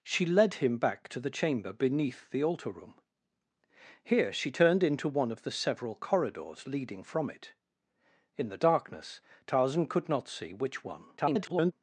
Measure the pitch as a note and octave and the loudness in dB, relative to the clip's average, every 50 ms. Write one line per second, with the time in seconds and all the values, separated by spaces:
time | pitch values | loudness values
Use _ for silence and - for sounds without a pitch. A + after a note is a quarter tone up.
0 | _ - - - F3+ E3 F3 G3 A3 A3 - - D3+ B2 A#2+ A#2+ - A#2+ G2 - | _ -4 -2 0 2 4 6 6 6 6 4 2 2 2 2 2 0 -2 -2 -4
1 | _ - - C3 B2 C#3 - - - D#3+ C#3 A#2 F#2 F#2+ G2 _ C#3 B2+ C3+ D3+ | _ -12 -10 -6 -6 -6 -2 0 0 0 0 -2 -4 -8 -2 _ 0 2 2 2
2 | D3+ B2+ B2 - - _ - C3 C#3+ D#3+ F3 D3+ - A2+ F#2 E2+ F2 F2 - _ | 0 -2 -4 -8 -14 _ -2 0 0 0 -2 -2 -6 -10 -10 -10 -16 -18 -20 _
3 | _ _ _ _ _ _ _ _ _ _ _ _ _ _ _ - - - - _ | _ _ _ _ _ _ _ _ _ _ _ _ _ _ _ -20 -20 -20 -20 _
4 | _ - A#3 A#3+ D3 G2 - - - C#3+ B2+ - E3+ E3 F3 F#3+ F3+ D3+ D3 - | _ 2 2 2 2 0 -2 -4 -6 -6 4 6 6 6 6 6 4 4 2 2
5 | - D3+ C3+ C#3+ C3 A2+ A2+ - - B2+ A#2+ - - - A#2+ - B2 A2+ G#2+ _ | -2 -2 0 0 0 0 -2 -6 -6 -8 -6 -2 -2 -2 -2 -2 -6 -8 -8 _
6 | - - G3+ F#3 D3+ G#2+ E2+ F2+ D2+ D#2+ D#2 - - C#3 C#3 C#3+ C3 A2 G#2 F#2+ | -2 0 2 2 2 0 -4 -8 -10 -10 -12 -12 -10 -6 -6 -6 -6 -6 -10 -14
7 | F2+ - - D#3+ D3+ G#2 - - - - - _ _ _ _ _ _ _ _ _ | -14 -6 -4 -2 -2 -2 -6 -10 -18 -20 -20 _ _ _ _ _ _ _ _ _
8 | _ _ _ _ _ _ _ - C3 G#2+ F#2+ F2+ - E3 E3 D3+ - - - D#2+ | _ _ _ _ _ _ _ -6 -6 -6 -2 2 4 4 4 4 0 -6 -14 -14
9 | - - - - _ _ - - _ - - C3 B2+ C3+ C#3 E3+ D#3+ - - F3+ | -14 -16 -16 -18 _ _ -20 -20 _ 0 2 2 2 4 2 0 0 2 0 -2
10 | D#3 - D3+ B2+ - - - - - E2 F2+ G#2 C3 B2+ - - - - E2+ F2 | 0 0 -2 -2 -2 -6 -12 -12 -12 -12 -6 -4 -4 -4 -4 -8 -10 -10 -12 -12
11 | F2 - - - D3+ D3 C#3+ G3 F#3 - F3 F3 E3 F3+ - _ | -16 -20 -6 -2 0 2 2 0 0 0 0 2 2 2 0 _